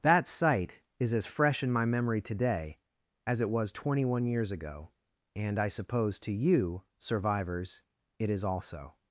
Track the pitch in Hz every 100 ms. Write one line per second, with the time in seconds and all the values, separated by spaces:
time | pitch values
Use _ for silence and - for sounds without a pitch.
0 | 151 175 - - 165 113 87 - _ _
1 | 120 113 - - 147 135 131 120 117 120
2 | 120 110 - 104 123 92 78 - _ _
3 | _ _ - 117 107 113 107 - 143 139
4 | 131 123 120 120 104 92 78 73 80 _
5 | _ _ _ - 104 104 104 - 95 120
6 | 110 101 - 104 147 170 90 90 _ _
7 | - 110 104 104 90 87 90 - _ _
8 | _ _ 107 101 98 92 - 78 69 _
9 | _